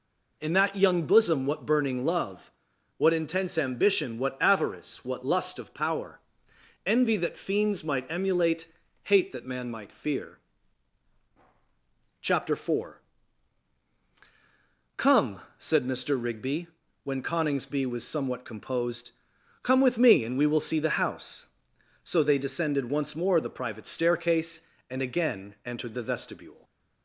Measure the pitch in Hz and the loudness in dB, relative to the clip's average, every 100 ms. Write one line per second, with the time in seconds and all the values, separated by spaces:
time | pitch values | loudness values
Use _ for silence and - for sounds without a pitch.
0 | _ _ _ _ 156 180 202 196 190 180 | _ _ _ _ -2 0 0 4 4 4
1 | 147 214 175 147 131 147 127 151 139 127 | 4 4 6 2 0 -4 0 0 0 -2
2 | 135 175 113 92 - _ _ _ _ _ | 0 0 -2 -8 -20 _ _ _ _ _
3 | 151 165 156 185 190 160 135 123 196 196 | 2 2 0 -2 0 0 0 2 2 2
4 | 131 113 135 - 175 190 143 90 - - | -2 -4 -4 0 2 2 0 -4 -8 -8
5 | 123 120 131 175 - - 107 - 156 151 | -6 -4 0 2 2 -2 -8 -4 -2 -2
6 | 90 - _ _ _ _ - _ - 233 | -6 -14 _ _ _ _ -20 _ 0 2
7 | 226 208 160 - - 202 214 202 156 135 | 2 2 -2 -6 -4 0 0 0 -2 -4
8 | 127 170 190 180 170 165 - _ _ _ | -4 -4 -2 0 0 0 -6 _ _ _
9 | - 202 - 127 117 127 120 113 104 - | 2 2 2 -8 -6 -6 -6 -8 -12 -6
10 | 151 131 82 87 _ _ _ _ _ _ | -4 -2 -4 -18 _ _ _ _ _ _
11 | _ _ _ _ _ _ _ _ _ _ | _ _ _ _ _ _ _ _ _ _
12 | _ _ - 175 - 151 - 143 87 - | _ _ -2 -2 0 -4 0 -2 -2 -16
13 | _ _ _ _ _ _ _ _ _ _ | _ _ _ _ _ _ _ _ _ _
14 | _ _ - _ _ _ _ _ _ - | _ _ -20 _ _ _ _ _ _ 0
15 | 269 262 127 95 - _ - 156 127 127 | 4 4 2 -8 -18 _ 0 0 0 -4
16 | - 135 120 110 131 151 170 _ _ _ | 0 -2 -2 -4 -4 -6 -8 _ _ _
17 | 139 135 127 170 156 139 - 139 131 120 | -6 -6 -2 0 0 0 -2 -2 -2 0
18 | - 156 135 120 - 110 - 127 120 120 | 0 0 -2 -4 -8 -12 -4 -2 0 -4
19 | - _ _ _ _ _ - 262 269 254 | -8 _ _ _ _ _ 2 4 4 6
20 | 247 170 113 127 147 151 - 160 147 190 | 6 6 2 0 2 4 2 2 0 0
21 | 170 90 - - - _ _ _ _ _ | -2 -4 -8 -8 -10 _ _ _ _ _
22 | - 175 143 139 135 - 156 139 120 147 | 0 2 2 2 2 2 2 0 0 0
23 | 147 151 185 175 120 - 123 107 - - | 0 0 2 2 0 -6 -6 -4 -2 2
24 | 165 170 170 165 156 - _ _ _ 131 | 2 2 2 2 2 -2 _ _ _ -6
25 | 131 160 160 101 98 - 120 120 120 113 | -4 -2 -2 -4 -10 -12 -10 -8 -6 -6
26 | 113 120 - 90 82 - _ _ _ _ | -4 -4 -4 -8 -16 -20 _ _ _ _